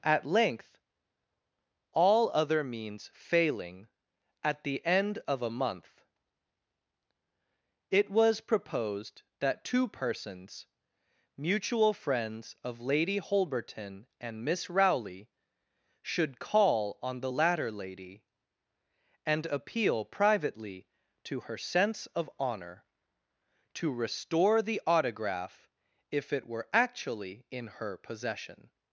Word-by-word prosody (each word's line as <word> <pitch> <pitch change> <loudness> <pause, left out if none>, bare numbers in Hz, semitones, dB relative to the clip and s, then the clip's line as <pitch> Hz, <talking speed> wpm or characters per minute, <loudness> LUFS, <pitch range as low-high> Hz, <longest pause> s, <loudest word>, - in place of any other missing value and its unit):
At 155 -2 +4
length, 195 - +1 1.1
all 205 +7 +6
other 155 0 +3
means 110 -5 -9
failing, 115 - 0 0.6
at 150 0 -1
the 140 -2 -3
end 195 +5 +3
of 135 -3 -1
a 115 - -1
month, 115 -7 -5 1.9
it 205 +2 +5
was 225 +1 +5
proposed 110 - -2 0.2
that 135 -1 -1
two 250 0 +2
persons, 100 - -7 0.7
mutual 215 - +2
friends 115 - -3
of 120 -1 -7
Lady 155 +10 +2
Holberton 125 - -3
and 115 -2 -8
Miss 180 +8 -1
Rowley, 125 - +2 0.7
should 150 -7 -1
call 150 - +3
on 130 0 -4
the 130 0 -3
latter 155 0 +2
lady, 95 -1 -11 1.0
and 155 +1 +1
appeal 145 - 0
privately 110 - 0 0.4
to - - -5
her - - -8
sense 205 +5 +1
of 165 -3 -4
honor, 105 -10 -5 0.9
to 160 - -2
restore 165 - +2
the 220 -1 -2
autograph 110 - 0 0.4
if 145 -1 -3
it 135 -5 -2
were 115 -1 -7
actually 125 - 0
in 125 -3 -7
her 110 - -8
possession. - - -8
140 Hz, 105 wpm, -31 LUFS, -, 1.9 s, all